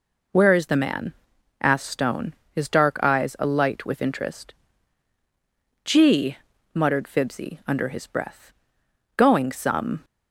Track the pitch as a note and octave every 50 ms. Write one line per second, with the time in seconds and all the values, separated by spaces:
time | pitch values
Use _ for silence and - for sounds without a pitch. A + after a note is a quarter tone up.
0 | _ _ _ _ _ _ - F#3 G3+ G3 F#3 F3 D#3+ - D3+ C#3 C3+ - - -
1 | - F3 - _ _ _ _ _ _ _ _ _ - C#3 C3+ C3+ - - - -
2 | C#3 B2 A2 - - E3 - _ _ _ _ D#3+ C#3+ - - D#3 D3+ D3 - -
3 | - C#3+ C#3 C3+ - C#3 - - - C#3+ C#3+ C#3+ C#3+ C#3 - - - - C#3+ -
4 | C3+ C3+ - - - - - - - - _ _ _ _ _ _ _ _ _ _
5 | _ _ _ _ _ _ _ _ _ _ _ _ _ _ _ _ _ - - D4+
6 | D#4+ D4 G#3 C#3+ C3 C3+ C#3+ - _ _ _ _ _ _ _ D#3+ D#3 C#3+ C#3+ C#3
7 | - - - D3 C3+ A#2+ - - C3 - - - _ - C#3 C3 A2+ - - -
8 | - _ - - - - - _ _ _ _ _ _ _ _ _ _ _ _ _
9 | _ _ _ - A#3 C#4 A#3+ D3+ B2+ C3 - - - C3 - D#2 - - - D#3
10 | _ _ _ _ _ _